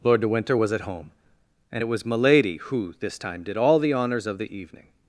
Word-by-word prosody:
Lord 120 -2 +4
de 115 - +1
Winter 115 +4 0
was 110 -2 +1
at 110 - -2
home; 85 -6 -11 0.6
and 115 - -3
it - - -1
was 115 -1 -4
Milady 120 - +4
who - - -6
this - - -7
time 85 0 -9
did 100 +4 -9
all 155 +7 +5
the 150 -1 +1
honors 120 -4 -2
of 105 -1 -6
the 110 - -8
evening. 95 -5 -15
115 Hz, 235 wpm, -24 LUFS, 100-125 Hz, 0.6 s, all